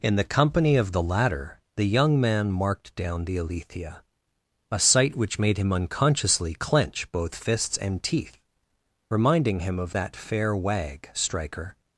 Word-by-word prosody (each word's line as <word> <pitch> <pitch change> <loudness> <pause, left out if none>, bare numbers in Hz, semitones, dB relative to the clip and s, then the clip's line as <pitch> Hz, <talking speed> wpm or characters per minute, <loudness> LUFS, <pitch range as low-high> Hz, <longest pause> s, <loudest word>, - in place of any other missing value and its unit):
In 105 -2 +1
the 100 - +2
company 150 - +3
of 100 -7 0
the 90 -2 0
latter 90 - -2
the 105 - 0
young 140 +8 +4
man 110 -4 +1
marked 100 +1 -3
down 85 -3 -5
the 95 +1 -4
Alethea; 85 -1 -9 0.7
a - - -2
sight 130 +3 +6
which 110 -6 -3
made 105 -1 +1
him 100 -1 -1
unconsciously 90 - +2
clench - - 0
both 85 -2 -5
fists 115 0 -1
and 95 -2 -5
teeth, - - -3 0.7
reminding 110 - +3
him 90 +1 -4
of 90 -1 -6
that - - -4
fair 110 -1 -2
wag, 90 -7 -4
Stryker.... - - -4
100 Hz, 155 wpm, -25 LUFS, 90-115 Hz, 0.7 s, sight